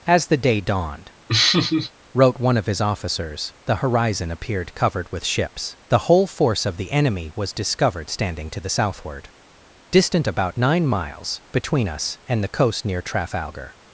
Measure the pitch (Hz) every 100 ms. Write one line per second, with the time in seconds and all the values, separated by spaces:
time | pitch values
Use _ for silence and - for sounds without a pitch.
0 | - 175 - 151 131 107 92 98 80 73
1 | - - - 110 - 175 165 160 - -
2 | - 123 131 123 123 117 107 98 104 101
3 | 92 - 80 73 - - - 110 131 117
4 | 117 101 85 82 - 98 87 - 110 92
5 | 85 85 - - 85 - - - - 123
6 | - 175 196 - 139 101 104 87 95 143
7 | 143 95 82 - 101 - - - 135 87
8 | 78 - 98 80 80 - 90 - 104 -
9 | 80 69 - - - - - - - 185
10 | 185 180 135 90 92 120 127 170 151 101
11 | 78 - - - - 127 - 147 98 76
12 | - - - 117 98 - 127 - 104 90
13 | - 104 85 90 76 71 64 - -